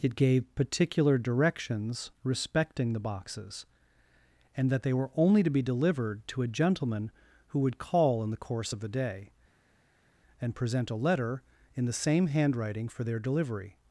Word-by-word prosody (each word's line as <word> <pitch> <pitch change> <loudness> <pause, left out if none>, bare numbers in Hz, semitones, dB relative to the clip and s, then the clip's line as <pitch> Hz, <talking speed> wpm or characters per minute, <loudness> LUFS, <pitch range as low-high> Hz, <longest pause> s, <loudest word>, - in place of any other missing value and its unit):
It 135 -5 0
gave 130 -2 +3
particular 145 -1 +3
directions 120 -3 0
respecting 130 0 0
the 110 - -3
boxes, 100 -3 -8 0.9
and 130 0 +2
that 135 - +1
they 135 - 0
were 130 0 -1
only 195 +6 +7
to 165 - +2
be 140 -1 +3
delivered 125 - 0
to 130 - -3
a 120 - 0
gentleman 120 - 0 0.4
who 145 - -1
would 135 -3 +1
call 145 -11 +3
in 110 - -3
the 110 - -5
course 115 -2 -5
of 120 - -7
the 110 - -7
day, 105 -5 -5 1.1
and 120 -2 -4
present 125 -1 -2
a - - -3
letter 130 -2 0 0.3
in 125 -2 -1
the 120 - -2
same 155 - +3
handwriting 120 -7 0
for 125 - -7
their 115 -1 -3
delivery. 115 - -3
125 Hz, 165 wpm, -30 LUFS, 115-140 Hz, 1.1 s, only